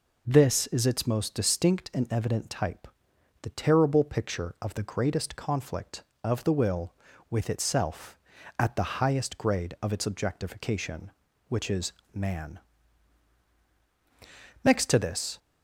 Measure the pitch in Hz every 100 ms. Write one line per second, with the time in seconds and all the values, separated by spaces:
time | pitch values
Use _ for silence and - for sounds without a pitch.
0 | _ _ - 139 139 - - 160 127 123
1 | - 110 - - 104 - 175 180 - 135
2 | 120 117 113 113 - - 95 - - _
3 | _ _ _ _ - - - 160 156 151
4 | 147 - - - 85 - 101 - 101 -
5 | 131 147 - - - 143 - 90 - -
6 | _ _ 113 123 - 151 107 90 87 _
7 | - - _ 117 - - - 139 78 -
8 | - - _ - - - 117 - 98 -
9 | 135 135 - - 110 98 87 - 107 104
10 | - 98 98 - 92 - - 101 - 80
11 | 98 _ _ _ _ 117 - 95 87 _
12 | _ 101 98 87 76 90 _ _ _ _
13 | _ _ _ _ _ _ _ _ _ _
14 | _ _ - - - - 262 254 - 127
15 | 90 - - - _ _